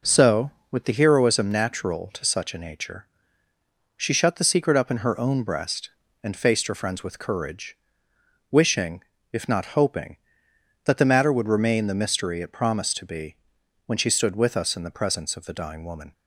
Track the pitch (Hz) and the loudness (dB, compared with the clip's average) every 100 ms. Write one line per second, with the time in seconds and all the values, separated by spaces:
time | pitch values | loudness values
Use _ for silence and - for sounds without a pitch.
0 | - - 127 107 143 _ _ 127 - 113 | 2 6 6 6 -2 _ _ -6 -4 2
1 | 151 143 120 120 101 107 113 - 95 85 | 4 6 4 2 0 0 -2 -2 -4 -4
2 | 90 - - 95 87 82 82 76 - 82 | -8 -6 -4 -4 -6 -10 -12 -12 -12 -12
3 | _ _ _ _ _ _ _ _ _ _ | _ _ _ _ _ _ _ _ _ _
4 | - 139 170 - 175 180 165 139 123 120 | -2 2 2 2 0 2 2 2 2 0
5 | 120 113 123 135 107 76 - - - _ | 0 0 0 0 -2 -4 -4 -10 -12 _
6 | _ _ 107 95 123 110 - 101 98 92 | _ _ -10 2 2 2 -2 -6 -6 -6
7 | 90 - - 95 73 92 - - _ _ | -8 -10 -4 -4 -4 -8 -16 -20 _ _
8 | _ _ _ _ _ 143 160 - 85 87 | _ _ _ _ _ 4 4 0 -4 -8
9 | _ _ _ 113 - 104 - - 143 - | _ _ _ -6 -2 -2 0 2 2 0
10 | - - _ _ _ _ _ _ - 135 | -10 -18 _ _ _ _ _ _ -2 2
11 | 131 131 147 127 107 107 113 113 104 98 | 6 6 4 0 2 2 2 2 0 -2
12 | 107 - 92 85 85 - 117 107 - - | -2 -2 -4 -6 -8 -2 -2 -2 -4 -6
13 | 92 82 78 _ _ _ _ _ - 110 | -8 -10 -10 _ _ _ _ _ -6 -2
14 | 117 - 110 98 117 104 - - 85 - | 0 0 0 2 0 0 -4 -6 -8 -4
15 | 101 90 82 - - 82 78 78 85 80 | -4 -4 -6 -10 -10 -10 -10 -10 -12 -12
16 | 73 _ | -14 _